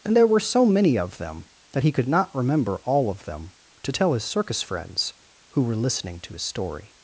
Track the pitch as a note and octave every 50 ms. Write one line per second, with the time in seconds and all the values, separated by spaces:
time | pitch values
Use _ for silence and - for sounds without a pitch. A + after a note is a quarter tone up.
0 | _ G3+ A3 A#3 A#3 A3 A3 G#3+ - - - B3 B3+ A3 F#3+ G3 G#3+ E3 B2+ G2+
1 | F2 F#2+ - - E2+ D#2+ D#2 D#2+ E2+ _ _ _ _ _ - C#3 C3+ D#3 C#3 -
2 | A#2+ B2+ D3+ F3+ F#3+ - - C3+ B2 B2 - D#3 A#2+ G2+ F#2+ - _ B2 C3+ C#3+
3 | C3 G#2 F#2+ G2+ - - D#2 D#2 D#2+ F2+ - _ _ _ _ _ - - C3+ -
4 | G3 F3+ C#3 A2+ - - - G#3 G#3 - - - - - G2 E2+ E2 F2+ F#2 -
5 | - - - _ _ _ _ _ _ _ - C#3+ B2+ A#2 A2+ A2 A#2 C3+ - -
6 | - F#2 E2+ F2 - - - E2+ - - - - F#2+ F2 D2+ D#2 F2+ - _ _